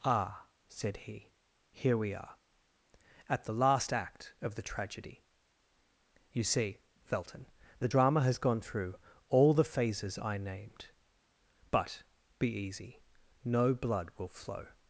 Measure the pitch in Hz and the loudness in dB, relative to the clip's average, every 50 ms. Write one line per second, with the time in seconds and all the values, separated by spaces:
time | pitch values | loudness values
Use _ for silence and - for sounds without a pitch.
0 | - 135 120 107 95 95 101 - - _ _ _ _ _ - - - 104 98 - | 2 2 2 2 2 -2 -6 -14 -18 _ _ _ _ _ -10 -6 -6 -4 -6 -6
1 | - - 107 101 - _ _ _ _ _ _ _ _ _ _ - - 131 120 110 | -12 -14 -14 -14 -16 _ _ _ _ _ _ _ _ _ _ -2 2 2 2 2
2 | 107 101 95 92 - - - _ _ _ _ _ _ _ _ _ _ _ - _ | 0 -4 -4 -8 -10 -14 -18 _ _ _ _ _ _ _ _ _ _ _ -20 _
3 | _ _ - - - - 139 - - - 110 117 131 135 139 127 - - 127 113 | _ _ -20 -20 -4 -4 -4 -4 -2 -4 0 2 4 4 4 4 2 -2 -2 -4
4 | 92 - - - - - - _ - 123 104 117 - - - - 101 98 - - | -4 -6 -12 -16 -20 -20 -14 _ -8 -6 -6 -6 -10 -8 -6 -6 -6 -6 -8 -12
5 | - - - - _ _ _ _ _ _ _ _ _ _ _ _ _ _ _ _ | -12 -14 -16 -18 _ _ _ _ _ _ _ _ _ _ _ _ _ _ _ _
6 | _ _ _ _ _ _ _ 123 107 - - 131 113 101 101 - _ _ _ _ | _ _ _ _ _ _ _ -4 -2 0 0 0 0 -2 -6 -12 _ _ _ _
7 | _ - - 98 87 - - - - - - _ - - - - - 120 - 135 | _ -6 -6 -6 -4 -8 -16 -16 -18 -18 -20 _ -20 -20 -8 -4 -2 2 4 6
8 | 127 131 151 156 135 127 123 - - 127 117 113 - - - 110 92 90 90 - | 6 6 6 4 4 2 2 2 2 2 2 2 -2 -4 -4 -4 -4 -4 -6 -12
9 | _ - - - _ _ 135 131 139 151 151 151 151 - - 135 120 113 104 - | _ -20 -20 -20 _ _ 6 8 8 8 8 6 2 2 2 0 0 0 0 -2
10 | - 95 - - - 107 104 98 98 98 95 98 101 104 - - - - _ _ | -6 -6 -6 -4 -4 -4 -4 -4 -4 -6 -8 -8 -12 -16 -18 -20 -20 -20 _ _
11 | _ _ _ _ _ _ _ _ _ _ _ _ _ _ - 110 90 - - - | _ _ _ _ _ _ _ _ _ _ _ _ _ _ 0 0 0 0 -10 -16
12 | - _ _ _ _ _ _ _ 131 120 110 104 101 95 95 - 95 - - - | -18 _ _ _ _ _ _ _ -2 -2 0 -4 -6 -6 -8 -10 -14 -16 -18 -20
13 | - _ _ - _ _ _ _ - 120 120 120 123 127 131 123 - 120 110 95 | -20 _ _ -20 _ _ _ _ -4 0 2 4 4 4 2 2 0 0 0 -2
14 | 87 85 _ - 92 90 - - - - 98 98 - - - _ _ | -2 -6 _ -10 -10 -10 -10 -12 -12 -10 -10 -10 -12 -14 -20 _ _